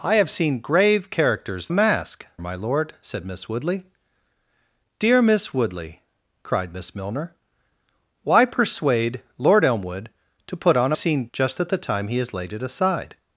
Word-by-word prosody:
"I 215 - +2
have 200 -7 +4
seen 145 -8 0
grave 195 - +3
characters 100 - -1
mask, 210 +4 +1
my 90 +1 -7
Lord," 135 +11 -3
said 100 - -8
Miss 95 0 -9
Woodley. 175 +12 -4 1.1
"Dear 245 +3 +5
Miss 215 -4 +3
Woodley," 90 -10 -4 0.4
cried 90 -2 -3
Miss 90 +3 -7
Milner, 110 - -7 0.9
"why 245 - +7
persuade 130 - 0 0.2
Lord 195 +11 +5
Elmwood 100 -2 -1 0.4
to - - -8
put - - +4
on 125 +2 +2
a 155 - +2
seen, 145 -8 0
just 130 +2 -1
at 175 -1 -2
the 190 - 0
time 100 0 -3
he 120 +2 -2
has 125 -2 -3
laid 90 +1 -7
it 110 - -7
aside?" 170 +8 -1
130 Hz, 155 wpm, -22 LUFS, -, 1.1 s, why